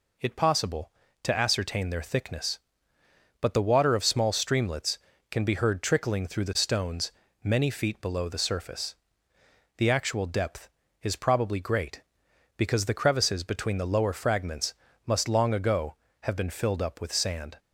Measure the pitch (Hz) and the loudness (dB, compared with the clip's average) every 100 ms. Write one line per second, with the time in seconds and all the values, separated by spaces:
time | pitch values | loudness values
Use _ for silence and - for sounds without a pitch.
0 | _ _ 127 - 160 151 95 80 76 _ | _ _ -6 2 2 2 -2 -6 -10 _
1 | _ _ - 113 117 - 98 104 92 87 | _ _ -2 0 2 0 -2 -2 -2 -4
2 | - - - 80 - - _ _ _ _ | -2 -4 -4 -6 -6 -8 _ _ _ _
3 | _ _ _ _ 120 113 101 123 143 113 | _ _ _ _ 0 2 4 4 6 4
4 | - 123 110 - - 135 107 78 - - | 2 2 0 0 0 0 0 -2 -4 -6
5 | _ _ _ 113 107 101 117 92 - 156 | _ _ _ -2 0 2 0 0 0 0
6 | - 101 90 - 98 95 - 110 90 85 | 2 -2 -2 -4 -2 -2 0 0 -2 -4
7 | - _ _ _ 104 117 143 - 107 107 | -8 _ _ _ 0 2 2 0 -4 -2
8 | 95 90 87 80 - 90 - - - - | -4 -4 -4 -4 -2 -2 -6 -10 -10 -10
9 | _ _ _ _ _ _ _ - 117 131 | _ _ _ _ _ _ _ 0 2 2
10 | - 104 95 98 87 - - _ _ _ | 0 -4 -2 -2 -2 -6 -20 _ _ _
11 | 107 - - 127 110 101 90 113 82 - | -6 -2 2 2 2 -4 0 -2 -2 -10
12 | _ _ _ _ _ - 110 113 101 107 | _ _ _ _ _ -4 0 2 0 2
13 | 143 135 - 92 87 104 110 95 90 104 | 2 4 0 -2 -4 -4 -2 -2 2 2
14 | 107 90 123 107 90 76 - - _ _ | 2 0 0 0 -2 -6 -6 -8 _ _
15 | - 104 - 113 117 107 104 98 76 - | -2 0 2 4 4 2 2 0 -2 -10
16 | _ _ - 95 90 - 113 95 87 - | _ _ -4 -2 -4 0 0 0 -2 -4
17 | 101 - 98 85 73 - _ | -4 -2 -2 -4 -10 -14 _